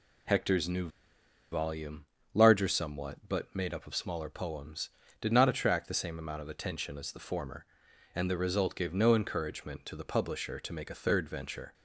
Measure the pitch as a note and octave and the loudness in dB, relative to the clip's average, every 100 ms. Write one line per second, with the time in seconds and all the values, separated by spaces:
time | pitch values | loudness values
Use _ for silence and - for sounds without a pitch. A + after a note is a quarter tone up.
0 | _ _ - G2+ - F#2 E2 F2+ E2+ _ | _ _ 0 0 4 0 2 -2 -4 _
1 | _ _ _ _ _ E2 D#2+ D#2+ D2+ D#2 | _ _ _ _ _ -2 -2 -4 -6 -10
2 | - _ _ G2+ A2 G2+ G2 - D#2+ D2 | -14 _ _ 8 8 8 4 0 -2 -4
3 | C#2 - - F#2+ - F#2+ F#2 E2 - - | -8 -8 -6 -6 -4 -4 -4 -4 -6 -8
4 | - E2+ D2+ - F2 D2+ D2 - - _ | -4 -6 -6 -6 -6 -6 -8 -10 -10 _
5 | - - A2 A#2+ C3 B2 A2+ F2 - - | -20 -6 4 6 6 4 2 2 0 -4
6 | F2 E2 D#2+ D2+ D2+ D2+ G2 E2 - D2 | -4 -6 -6 -6 -6 -6 -6 -6 -6 -8
7 | C#2+ - - F2+ C#2 B1+ - _ _ - | -8 -12 -6 -4 -4 -10 -16 _ _ -20
8 | - F2+ F2+ F2+ F2+ F#2 F#2+ - E2+ F2+ | -10 -4 0 2 2 2 0 0 -2 4
9 | A2+ A2+ G2+ E2+ D#2 - D2+ C#2+ - D2+ | 6 4 2 -4 -4 -6 -10 -10 -10 -10
10 | - A#2 - D#2 - C2+ - E2 D2+ - | -2 -2 0 -6 -6 -8 -6 -8 -8 -4
11 | A#2 G2+ D#2 D2 C#2 - C2 _ | 0 2 0 -8 -8 -10 -12 _